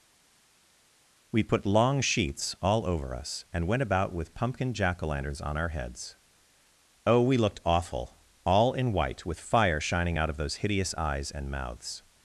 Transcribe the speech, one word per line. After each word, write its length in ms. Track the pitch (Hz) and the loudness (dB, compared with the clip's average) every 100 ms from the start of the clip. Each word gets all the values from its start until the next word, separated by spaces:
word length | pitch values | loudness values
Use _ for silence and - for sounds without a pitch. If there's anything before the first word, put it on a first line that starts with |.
| _ _ _ _ _ _ _ _ _ _ _ _ _ | _ _ _ _ _ _ _ _ _ _ _ _ _
We 120 | 113 | 0
put 240 | - 113 101 | 2 0 4
long 340 | 104 123 139 | 4 4 2
sheets 560 | 120 - 76 67 - - | 0 0 0 -2 -8 -2
all 240 | 90 110 82 | 2 2 0
over 280 | 85 67 | -2 -4
us 300 | 62 - - - | -8 -8 -12 -6
and 160 | 90 85 | -4 0
went 140 | 123 | 0
about 320 | 120 95 98 | 2 0 0
with 200 | 87 80 | -4 -8
pumpkin 380 | - 117 131 127 | -4 -4 -2 -6
jack 300 | 110 92 87 | 0 -2 0
o' 60 | 80 | -2
lanterns 340 | 71 69 73 | -2 -4 -6
on 160 | 76 76 | -6 -4
our 100 | 82 | -4
heads. 480 | 78 60 62 - - _ _ _ _ _ _ _ _ - | -4 -8 -12 -16 -18 _ _ _ _ _ _ _ _ 4
Oh, 140 | 120 | 4
we 160 | 123 131 | 6 4
looked 240 | 107 - 85 | 2 0 2
awful, 500 | 85 87 65 60 - _ _ - | 2 0 -8 -8 -14 _ _ 2
all 260 | 98 123 | 4 4
in 200 | 127 127 | 2 0
white, 340 | 92 69 - 90 | 2 0 -2 -8
with 120 | 78 | -8
fire 420 | - 117 101 78 | 0 2 4 2
shining 380 | - 90 87 82 | 0 0 0 0
out 140 | 78 | 0
of 60 | 76 | -2
those 200 | 76 - | -4 -2
hideous 380 | 104 101 92 | -2 0 -2
eyes 380 | - 78 69 71 | -2 -4 -4 -6
and 180 | 73 69 | -8 -6
mouths. 540 | 69 64 58 - - - _ | -6 -8 -10 -12 -14 -18 _